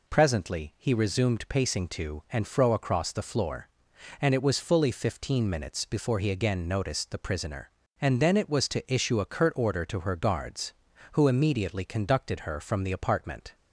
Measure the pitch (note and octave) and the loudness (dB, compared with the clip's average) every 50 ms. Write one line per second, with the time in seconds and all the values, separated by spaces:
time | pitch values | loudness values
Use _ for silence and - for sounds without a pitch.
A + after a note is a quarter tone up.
0 | _ _ - - D#3 C#3+ B2 G#2+ - - F#2+ E2 D#2 D2+ _ _ - C#3+ B2+ A2 | _ _ 4 6 6 6 6 0 0 -2 -4 -4 -4 -8 _ _ 0 0 2 4
1 | A2 G2+ - - B2+ B2 A#2 G#2+ - _ - C3+ C3 - - G2+ F2+ E2 - - | 2 2 2 2 2 2 2 0 -4 _ 0 0 0 0 0 -2 -4 -4 -4 -6
2 | E2 D2+ D2+ D2+ _ _ - A#2 G2+ - - - C3 A#2+ A2+ G2+ - - G#2+ F2 | -6 -6 -6 -10 _ _ -4 -4 -4 0 2 4 4 4 4 2 0 0 0 0
3 | E2 - - - - - - A#2+ F#2+ D#2 C2+ - - _ _ _ _ _ _ - | 0 -2 -6 -6 -8 -4 -2 -2 -2 -2 -4 -8 -12 _ _ _ _ _ _ -20
4 | - - - - C#3+ C#3+ C3+ C3 B2 C#3+ B2+ - - - F3 E3 D#3 C3 A2 - | -20 -20 -8 -2 0 2 2 4 2 2 0 0 0 2 2 4 4 2 0 0
5 | - A#2 - - - - C#3 B2+ A2+ G2+ F2 D#2 C#2 C2+ - - - _ A#2 G2+ | -4 -4 -4 -4 -4 -2 0 2 2 0 0 -2 -6 -8 -8 -8 -6 _ -6 -4
6 | - - A#2 G2 F#2+ G#2 F#2+ F#2 A2+ G#2+ G2 F2+ E2+ E2+ F#2 G2 F#2 D#2+ D2+ - | -2 -2 -2 0 0 -2 0 0 0 0 0 0 -2 -2 -2 -2 -2 -4 -6 -6
7 | - _ - F2 - - G2 F2 - D#2 C#2+ C2+ A#1+ _ _ _ _ _ _ _ | -6 _ -8 -10 -4 -4 -4 -4 -4 -8 -10 -10 -14 _ _ _ _ _ _ _
8 | D3+ C#3 C3 A#2+ D3 E3+ F#3+ G#3+ F#3 - D3 C#3 - - - A#2+ - - C3 B2 | 0 2 2 4 4 4 4 2 2 2 0 0 0 0 -2 -4 -2 -2 -2 -2
9 | - - B2 G#2+ F#2+ _ - - D#3+ E3 - - A#2+ G#2+ F#2+ F2 E2 - - F#2+ | 0 0 0 0 0 _ 0 0 2 2 2 0 -2 0 0 -2 -4 -4 -6 -4
10 | D#2+ G2 F#2 E2+ - A2 F#2 D2+ B1+ A#1 - - - - _ _ _ _ _ - | -2 -4 -4 0 0 0 0 0 -4 -10 -10 -10 -12 -12 _ _ _ _ _ -20
11 | - - - - D3 C3+ B2 B2+ D3 D#3 C#3+ A#2+ F#2+ F2 - F#2+ F2+ - - A2 | -20 -4 2 4 4 4 4 4 2 2 2 0 -2 -2 -2 -4 -6 -2 -2 -4
12 | G2+ F2 C3 C3 _ - G2 E2+ - E2 D#2 D2+ - - A2 G2 F#2+ F#2+ F#2+ - | 2 2 2 0 _ -4 -6 -6 -4 -6 -6 -8 -4 -4 -2 -2 0 -2 -2 -2
13 | - - G#2+ F#2 _ - - - _ - - _ _ _ | 0 0 0 0 _ -8 -12 -12 _ -20 -20 _ _ _